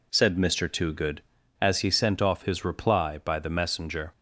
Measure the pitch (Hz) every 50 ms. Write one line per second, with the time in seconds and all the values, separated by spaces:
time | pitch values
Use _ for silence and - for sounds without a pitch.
0 | _ _ - - 123 104 87 92 92 87 - - 90 80 - - 90 82 78 -
1 | 80 76 73 - _ _ _ _ _ _ _ _ 98 98 92 - - 98 - -
2 | 120 107 98 - 104 98 92 - - 104 92 - - 90 85 - - 113 107 92
3 | 82 76 76 76 _ 80 80 78 71 78 82 87 87 82 - - 82 78 82 80
4 | 78 78 _ _